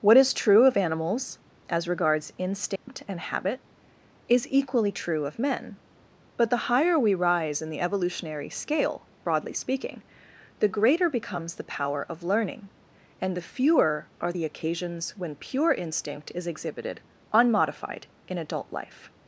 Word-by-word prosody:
What 215 +4 +9
is 265 0 +8
true 215 +3 +7
of 260 -5 +6
animals, 175 +7 -1 0.3
as 170 0 0
regards 155 -3 +1
instinct 195 +1 -4
and 195 -4 -5
habit, 195 +8 -3 0.7
is 240 0 +4
equally 255 -6 +2
true 155 -6 -2
of 145 - -10
men. 270 +4 -2 0.6
But 235 -2 +3
the 245 -1 +1
higher 320 +8 +5
we 220 -8 +4
rise 175 -5 +1
in 160 - -6
the 155 - -6
evolutionary 175 -5 -2
scale, 300 0 -1 0.2
broadly - - 0
speaking, 265 0 -3 0.6
the 210 - +4
greater 240 - +4
becomes 180 - -4
the - - -10
power 140 0 -2
of 170 0 -8
learning, 200 +2 -1 0.5
and 185 -1 -1
the 175 - -6
fewer 255 - +3
are 175 0 -1
the 175 -2 -3
occasions 165 +2 -4
when 175 -5 -6
pure 285 - +1
instinct 155 -3 -4
is 175 0 -5
exhibited 160 -2 -6 0.3
unmodified 230 -1 +3 0.2
in 185 - -4
adult 160 -3 -5
life. - - -10
185 Hz, 150 wpm, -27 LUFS, 165-235 Hz, 0.7 s, What